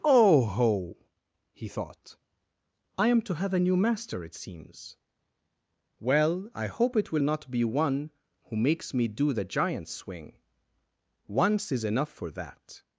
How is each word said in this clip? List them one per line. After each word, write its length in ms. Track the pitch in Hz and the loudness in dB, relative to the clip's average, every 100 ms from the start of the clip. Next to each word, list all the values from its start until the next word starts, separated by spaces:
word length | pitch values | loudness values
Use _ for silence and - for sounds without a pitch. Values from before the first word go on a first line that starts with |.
"Oh, 420 | 311 262 214 151 | 6 6 8 6
ho!" 520 | 113 95 120 101 87 - _ _ _ _ _ | 4 2 2 2 -2 -12 _ _ _ _ _
he 160 | _ 107 | _ -10
thought. 480 | - 85 - - - _ _ _ _ _ _ _ - | -8 -10 -12 -20 -20 _ _ _ _ _ _ _ -2
"I 100 | 226 | 2
am 140 | 240 | 2
to 120 | - | 0
have 200 | 156 190 | -4 0
a 60 | 185 | 0
new 160 | 180 185 | 2 2
master, 480 | 220 220 - 98 | 0 -2 -6 -8
it 100 | 82 | -8
seems. 640 | - - 85 - - - - _ _ _ _ _ _ _ _ _ _ | -12 -14 -14 -16 -18 -20 -20 _ _ _ _ _ _ _ _ _ _
Well, 500 | 113 147 156 175 202 | 0 2 2 0 -6
I 140 | - 107 | -6 -6
hope 280 | - 240 240 | 0 2 2
it 160 | - | 0
will 120 | 156 | 0
not 280 | 147 151 - | 0 -2 -2
be 140 | 123 | 0
one 480 | 117 127 156 135 151 _ _ _ _ | 0 2 0 0 -4 _ _ _ _
who 60 | |
makes 380 | 110 123 165 - | 0 0 0 -2
me 140 | 131 117 | -2 -2
do 260 | 107 147 | 0 0
the 120 | 113 | 0
giant's 460 | 92 139 180 123 82 | -4 -2 -2 -4 -8
swing. 460 | - - 87 80 _ _ _ _ _ _ _ _ _ - | -12 -10 -12 -12 _ _ _ _ _ _ _ _ _ -4
Once 440 | 104 190 214 - | 0 2 0 -2
is 120 | 127 | -2
enough 260 | 107 113 151 | 0 -2 -2
for 200 | - 85 | -6 -10
that!" 500 | 82 78 - _ - _ | -8 -12 -14 _ -20 _